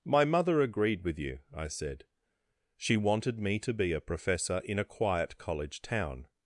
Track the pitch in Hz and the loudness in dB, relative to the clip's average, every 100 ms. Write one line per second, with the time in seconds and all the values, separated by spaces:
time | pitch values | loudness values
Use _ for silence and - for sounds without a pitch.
0 | - 143 147 170 180 156 135 104 107 101 | 4 4 6 4 4 4 2 2 2 2
1 | 87 78 69 65 _ 78 78 - 73 65 | -2 -2 -6 -8 _ -8 -8 -6 -6 -8
2 | - _ _ _ _ _ _ _ - 110 | -14 _ _ _ _ _ _ _ 2 4
3 | 104 107 131 113 101 104 - 110 92 78 | 4 2 0 -2 -2 0 -2 0 0 0
4 | - 85 - 87 - 92 - 101 104 - | -4 -4 0 -2 0 -4 -2 -4 -4 -2
5 | 107 87 82 - - 78 73 - - 113 | 0 0 -2 -6 -6 -6 -6 -10 -6 -4
6 | 80 65 - _ | -4 -8 -14 _